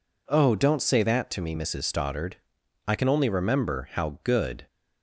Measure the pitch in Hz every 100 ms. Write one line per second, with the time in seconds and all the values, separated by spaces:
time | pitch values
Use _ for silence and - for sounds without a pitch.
0 | _ _ - 151 139 101 139 151 - 127
1 | 104 123 - - 82 80 78 69 - -
2 | 69 69 87 - _ _ _ _ - 107
3 | 131 151 131 95 95 139 92 67 65 -
4 | 80 71 - 120 69 - - _ _ _